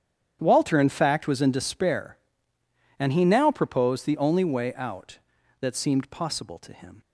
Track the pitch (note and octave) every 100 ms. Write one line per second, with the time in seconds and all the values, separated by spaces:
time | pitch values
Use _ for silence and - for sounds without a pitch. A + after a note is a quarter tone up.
0 | _ _ _ _ D#3+ C4+ - D#3 C#3 -
1 | C#3+ D3+ - C3+ C#3 C3 - - F#3 A#2+
2 | - - _ _ _ _ _ _ _ _
3 | C#3 D#3 F3+ A3 D4+ - D3+ C3+ B2 C3
4 | - D3 C#3+ F3 F3+ B2+ B2 - B2+ F#2+
5 | - - _ _ _ _ C3 - D3+ C3+
6 | C3 - E3 - G#2 E2+ - G#2 F2+ F#2
7 | _